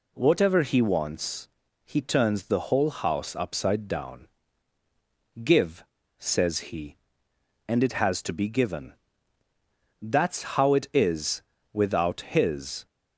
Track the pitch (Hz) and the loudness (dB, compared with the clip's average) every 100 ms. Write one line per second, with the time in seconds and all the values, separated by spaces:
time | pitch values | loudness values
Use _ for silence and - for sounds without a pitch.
0 | _ - 127 175 196 185 139 127 113 87 | _ 0 2 4 4 4 4 2 4 2
1 | 76 78 - - - _ _ _ _ 151 | -2 -6 -10 -10 -16 _ _ _ _ -4
2 | - 143 110 104 - 95 - 131 151 - | 0 2 2 0 0 -2 0 0 0 -2
3 | 87 73 - - 90 - 98 107 101 85 | -2 -2 -4 -8 -6 -2 -2 -2 -2 -6
4 | 65 64 65 _ _ _ _ _ _ _ | -6 -14 -20 _ _ _ _ _ _ _
5 | _ _ _ 117 117 165 85 85 - _ | _ _ _ -10 2 4 4 -8 -20 _
6 | _ _ - - 87 80 - 82 73 - | _ _ -4 0 0 -2 -8 -10 -10 -16
7 | _ _ _ _ _ _ - 120 127 - | _ _ _ _ _ _ -2 0 2 2
8 | 101 92 - 85 104 117 117 78 64 - | 0 0 -6 -4 -2 0 -2 -4 -10 -20
9 | _ _ _ _ _ _ _ _ _ _ | _ _ _ _ _ _ _ _ _ _
10 | 110 135 175 - - - 139 139 - 143 | -2 0 0 -6 -4 2 4 4 2 2
11 | 95 80 78 - _ _ _ 104 101 95 | 2 0 -4 -8 _ _ _ 0 2 2
12 | 85 - - 165 101 71 67 - - _ | 0 -2 -2 0 0 -2 -10 -14 -16 _
13 | _ | _